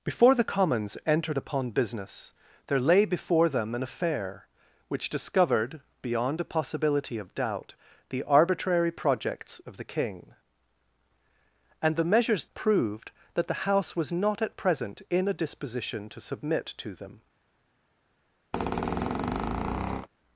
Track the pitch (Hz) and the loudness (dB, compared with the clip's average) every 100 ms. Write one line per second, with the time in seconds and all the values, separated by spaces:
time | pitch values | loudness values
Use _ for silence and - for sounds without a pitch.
0 | - - 240 240 226 202 180 120 104 - | -6 6 8 8 2 2 2 2 0 -2
1 | - 156 160 139 - 139 127 107 113 113 | 2 2 2 -4 -2 -2 0 0 0 -2
2 | 98 - - _ _ _ - 139 131 185 | -8 -12 -14 _ _ _ -2 0 4 4
3 | 202 175 - 165 165 127 107 120 131 - | 4 -2 2 4 4 2 -2 -4 -6 -4
4 | 170 131 95 101 _ _ _ _ _ 139 | -2 -2 -4 -8 _ _ _ _ _ -6
5 | - - - 190 160 117 123 147 _ _ | -4 -4 0 2 4 4 0 -8 _ _
6 | 123 117 123 160 170 165 147 147 151 143 | -2 0 0 -2 -2 -2 -2 -2 0 0
7 | - 113 95 - 120 101 - - - - | -2 -8 -6 -4 -4 -4 -8 -20 -20 -20
8 | _ 127 143 143 170 180 - 175 170 165 | _ -8 4 6 6 2 0 2 0 0
9 | 151 123 110 - - - - 101 - - | 0 2 -2 -6 -10 -14 -14 -12 -6 -2
10 | 117 92 - - _ _ _ _ _ _ | -2 -4 -16 -20 _ _ _ _ _ _
11 | _ _ _ _ _ _ _ _ 156 160 | _ _ _ _ _ _ _ _ 0 2
12 | 165 214 233 202 - - 214 202 113 107 | 4 4 4 -2 -2 -4 2 2 2 -4
13 | - _ _ - 165 - 185 196 185 - | -12 _ _ -4 -2 -4 2 0 0 -4
14 | 143 170 208 202 220 - 190 156 107 101 | -2 0 0 0 -4 0 0 0 -2 -8
15 | - 180 190 180 160 - 139 120 - 101 | -2 0 0 -2 -4 -4 -6 -4 -4 -8
16 | 104 - - 110 151 156 - - 110 95 | -8 -12 -8 -6 -2 -2 -2 -10 -10 -10
17 | 98 107 _ _ _ _ _ _ _ _ | -14 -16 _ _ _ _ _ _ _ _
18 | _ _ _ _ _ - - - - - | _ _ _ _ _ -6 -4 -2 -2 -2
19 | - - - - - - - 64 65 67 | -2 -2 -2 -2 -2 -2 -2 -2 -4 -6
20 | 67 _ _ | -10 _ _